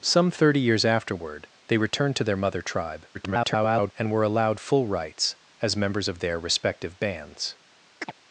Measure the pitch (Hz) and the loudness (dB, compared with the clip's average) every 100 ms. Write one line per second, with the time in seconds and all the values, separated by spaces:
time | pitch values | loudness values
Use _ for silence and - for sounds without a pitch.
0 | - 175 180 - 156 139 120 110 110 113 | 2 2 2 4 4 4 2 4 4 2
1 | - 92 80 76 - _ - 113 107 - | 0 -8 -8 -12 -18 _ 0 2 2 0
2 | 143 131 107 98 98 90 - 95 82 78 | -2 0 0 0 0 -2 -6 -6 -6 -10
3 | - - 92 120 120 110 110 113 101 - | -14 -10 -2 0 2 2 2 2 0 -2
4 | 113 107 107 110 110 107 - 139 117 92 | 0 2 2 4 2 0 2 2 2 -2
5 | 80 - - - _ _ 110 98 101 101 | -4 -4 -4 -4 _ _ -2 0 0 0
6 | 95 85 87 85 85 - 101 - 90 90 | -4 -2 -2 -2 -2 0 -2 -2 -10 -4
7 | 107 85 73 73 - - _ _ _ _ | -4 -4 -12 -10 -10 -10 _ _ _ _
8 | - - _ | -16 -16 _